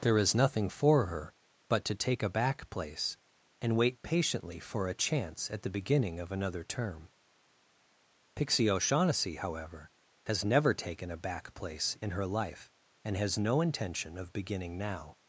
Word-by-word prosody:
There 115 Hz, -3 st, +5 dB
is 105 Hz, -2 st, +6 dB
nothing 110 Hz, -4 st, +4 dB
for 145 Hz, +2 st, +6 dB
her 80 Hz, -4 st, -7 dB, 0.3 s
but -, -, +2 dB
to -, -, +1 dB
take 120 Hz, +4 st, 0 dB
a 105 Hz, -, +2 dB
back 125 Hz, +7 st, -1 dB
place, 80 Hz, -4 st, -3 dB, 0.4 s
and 115 Hz, -1 st, +2 dB
wait 120 Hz, +1 st, +3 dB
patiently 90 Hz, -, 0 dB
for 95 Hz, +1 st, -3 dB
a 90 Hz, -, -3 dB
chance -, -, 0 dB
at -, -, -6 dB
the -, -, -4 dB
beginning 100 Hz, -, +1 dB
of 85 Hz, +1 st, -8 dB
another 95 Hz, -3 st, -3 dB
term. 85 Hz, -6 st, -6 dB, 1.3 s
Pixie 135 Hz, -6 st, +4 dB
O'Shaughnessy, 105 Hz, -, +3 dB
however, 80 Hz, 0 st, -8 dB, 0.3 s
has 105 Hz, -3 st, 0 dB
never 140 Hz, +8 st, +5 dB
taken 85 Hz, +1 st, -7 dB
a 85 Hz, -, -7 dB
back -, -, -7 dB
place -, -, -2 dB
in 105 Hz, -2 st, -4 dB
her 95 Hz, +2 st, -2 dB
life, 100 Hz, -2 st, -4 dB, 0.3 s
and 100 Hz, -3 st, -3 dB
has 105 Hz, 0 st, +1 dB
no 115 Hz, +8 st, +3 dB
intention 105 Hz, -, -2 dB
of 90 Hz, -1 st, -10 dB
beginning 95 Hz, -3 st, -5 dB
now. 95 Hz, -7 st, -6 dB
100 Hz, 165 wpm, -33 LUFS, 85-120 Hz, 1.3 s, is